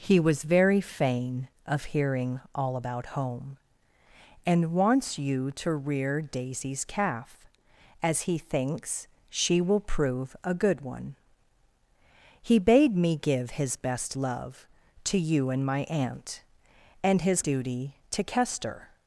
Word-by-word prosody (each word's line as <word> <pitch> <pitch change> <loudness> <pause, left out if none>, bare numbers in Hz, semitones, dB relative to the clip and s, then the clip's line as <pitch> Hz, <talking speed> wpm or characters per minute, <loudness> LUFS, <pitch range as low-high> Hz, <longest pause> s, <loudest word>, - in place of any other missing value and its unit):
He 195 -3 +6
was 160 -3 +3
very 185 +5 +6
fain 125 -5 -2 0.2
of 145 -1 -2
hearing 130 -3 -1 0.2
all 130 -2 -2
about 125 -1 -6
home; 135 0 -6 0.9
and 170 -1 +3
wants 220 - +3
you 135 -1 -2
to 165 +3 -2
rear 140 0 -2
Daisy's 135 -1 -5
calf, 200 - -3 0.6
as 160 -3 +2
he 175 -4 -1
thinks 150 -1 -3 0.2
she 175 -1 +3
will 200 +4 +3
prove 135 -9 -3
a 180 0 -1
good 180 -4 +2
one. 70 - -11 1.2
He 235 -1 +5
bade 230 +2 +7
me 170 -2 +3
give 135 -5 -1
his 140 -5 -2
best 125 +1 -4
love 130 0 -6 0.3
to 200 - +2
you 155 -5 +1
and 130 +1 -1
my 135 +1 0
aunt, 140 -7 -4 0.6
and 190 0 +5
his 185 +1 +3
duty 130 -2 -2
to 205 - -1
Kester. 245 +3 -2
145 Hz, 130 wpm, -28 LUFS, 130-175 Hz, 1.2 s, bade